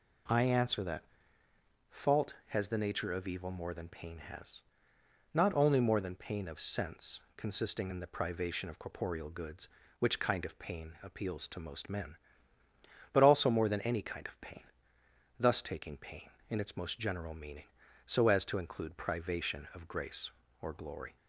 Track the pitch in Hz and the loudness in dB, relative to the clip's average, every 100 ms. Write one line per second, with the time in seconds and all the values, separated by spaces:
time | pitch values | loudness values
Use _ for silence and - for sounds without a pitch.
0 | _ _ - 117 127 123 123 - 92 78 | _ _ 0 2 4 4 2 0 -2 -4
1 | - _ _ _ _ _ _ _ _ - | -8 _ _ _ _ _ _ _ _ -2
2 | - 147 143 - _ 110 98 110 104 98 | 2 2 2 -8 _ -2 0 0 0 -2
3 | 101 90 92 90 92 92 87 85 82 - | -2 -2 -4 -6 -6 -6 -6 -6 -10 -10
4 | 85 82 - - - - _ _ _ _ | -12 -12 -12 -12 -12 -16 _ _ _ _
5 | _ _ _ 160 190 - 147 139 120 107 | _ _ _ 2 4 6 6 6 6 4
6 | 95 90 - 104 90 78 - - 82 - | 2 -8 -6 -4 -4 -4 -2 0 -2 -4
7 | - - _ - 107 - 110 - 95 92 | -6 -6 _ -8 -4 -2 0 -2 -2 -4
8 | 87 - 85 87 87 - 90 76 - - | -8 -4 -4 -2 -2 -2 -6 -10 -12 -6
9 | 98 82 78 82 80 78 - - - _ | -4 -4 -6 -8 -8 -8 -14 -16 -20 _
10 | 120 - - 95 85 - - 85 80 80 | 2 2 0 0 -2 -10 -8 -8 -8 -12
11 | 95 - 95 80 - - 80 71 - 101 | -14 -4 -4 -2 -6 -6 -8 -8 -6 -6
12 | 76 - _ _ _ _ _ _ - - | -6 -12 _ _ _ _ _ _ -20 -20
13 | - 143 135 147 131 113 110 104 117 117 | 2 10 10 10 6 4 4 2 0 -2
14 | - 76 - - - - - _ _ _ | -2 -10 -10 -14 -16 -16 -18 _ _ _
15 | _ _ _ - 123 - - 85 80 73 | _ _ _ 4 4 4 0 -6 -8 -12
16 | - 80 - - _ 110 101 - 87 - | -12 -14 -16 -20 _ -4 -2 -4 -4 -2
17 | 110 90 82 80 73 73 - _ - - | -2 -2 -6 -8 -10 -12 -16 _ -20 -20
18 | - - 113 98 - 101 85 - 80 82 | -2 4 6 6 4 -4 -4 -6 -8 -4
19 | - 82 82 87 - 73 71 90 82 85 | -4 -2 -2 -2 -2 -6 -10 -16 -8 -6
20 | 71 - - - _ _ 80 76 78 71 | -4 -4 -6 -10 _ _ -8 -8 -10 -8
21 | 65 - | -10 -12